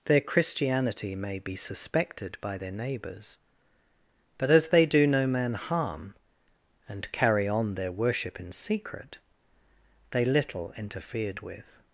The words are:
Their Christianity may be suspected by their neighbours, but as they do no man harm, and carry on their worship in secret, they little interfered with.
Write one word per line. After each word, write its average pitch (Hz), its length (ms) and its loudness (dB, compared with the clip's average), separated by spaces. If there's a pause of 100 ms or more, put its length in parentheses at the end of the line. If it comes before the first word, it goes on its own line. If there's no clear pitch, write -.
Their 147 160 6
Christianity 131 920 0
may 98 240 -6
be 95 160 -8
suspected - 840 -4
by 98 160 -6
their 95 160 -8
neighbours, 110 680 -8 (1000)
but 135 120 0
as 156 200 8
they 165 160 8
do 147 200 6
no 135 220 2
man 127 260 0
harm, 101 640 -4 (720)
and 101 240 -8
carry 104 360 4
on 104 260 0
their 92 180 -4
worship 113 480 -2
in 92 120 -10
secret, - 680 -6 (960)
they 123 120 2
little 127 540 0
interfered 104 640 -6
with. - 380 -14 (140)